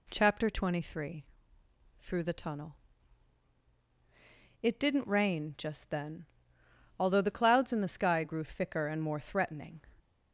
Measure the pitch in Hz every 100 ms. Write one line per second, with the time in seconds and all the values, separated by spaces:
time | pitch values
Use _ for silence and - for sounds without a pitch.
0 | - - 208 - 220 - 185 175 - 160
1 | 147 151 - - _ - _ _ - _
2 | - 180 165 165 165 147 151 - _ _
3 | _ - _ _ _ _ _ _ _ _
4 | _ _ - - - _ 233 - 294 277
5 | - 202 208 165 151 143 156 151 - 151
6 | 151 160 165 _ _ _ _ - - -
7 | 185 196 196 - 226 247 262 226 190 -
8 | 185 165 160 160 156 - 180 160 151 156
9 | 156 151 - 196 180 151 160 160 - -
10 | _ _ _